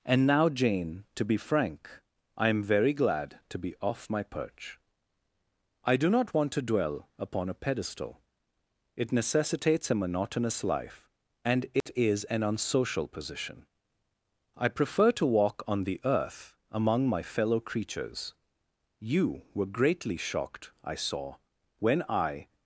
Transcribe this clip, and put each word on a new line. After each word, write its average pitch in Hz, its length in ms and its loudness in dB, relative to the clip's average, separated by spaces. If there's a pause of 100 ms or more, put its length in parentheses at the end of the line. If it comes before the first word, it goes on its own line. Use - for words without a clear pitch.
And 127 220 4
now, 147 240 6
Jane, 98 540 0 (120)
to 117 100 0
be 107 120 2
frank, 110 520 -2 (460)
I 110 140 2
am 107 140 2
very 104 300 4
glad 87 460 -2 (100)
to 92 100 -8
be 90 220 -6
off 107 280 -4
my 104 140 -2
perch. - 560 -10 (1040)
I 127 100 4
do 143 140 2
not 233 240 0
want 147 200 2
to 147 80 -2
dwell 92 460 -2 (120)
upon 95 300 -2
a - 100 -8
pedestal. 98 600 -6 (760)
It 117 160 -4
necessitates 151 800 0
a 120 40 4
monotonous 101 680 -2
life, 73 460 -4 (360)
and 123 280 0
it - 220 -2
is 107 300 2
an 113 160 -2
unsocial 107 680 0
position. - 600 -12 (920)
I 120 120 0
prefer 196 440 4
to - 120 0
walk 104 420 4
on 101 160 0
the 92 200 -2
earth, 95 520 -2 (160)
among 110 360 2
my 92 140 0
fellow 113 380 0
creatures. 73 720 -6 (680)
You 113 440 0 (100)
were 101 120 0
greatly 110 520 0
shocked, - 540 -6 (120)
I 78 120 -4
saw, 69 400 -6 (440)
when 127 300 2
I 82 420 -2 (140)